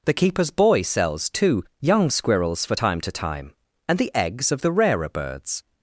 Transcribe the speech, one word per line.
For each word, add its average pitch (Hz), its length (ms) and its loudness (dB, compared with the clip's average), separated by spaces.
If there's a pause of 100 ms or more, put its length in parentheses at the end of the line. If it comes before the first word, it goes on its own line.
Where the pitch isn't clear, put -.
The 151 80 2
keeper's 180 360 2
boy 190 320 4
sells, 82 480 -2
too, 139 340 0 (160)
young 180 300 2
squirrels 87 560 0
for 110 100 -2
time 95 280 0
to 92 100 -6
time, 76 420 -8 (360)
and 180 100 0
the 254 160 -4
eggs 113 380 -2
of 131 80 -4
the 170 100 0
rarer 156 380 2
birds. 69 560 -8 (180)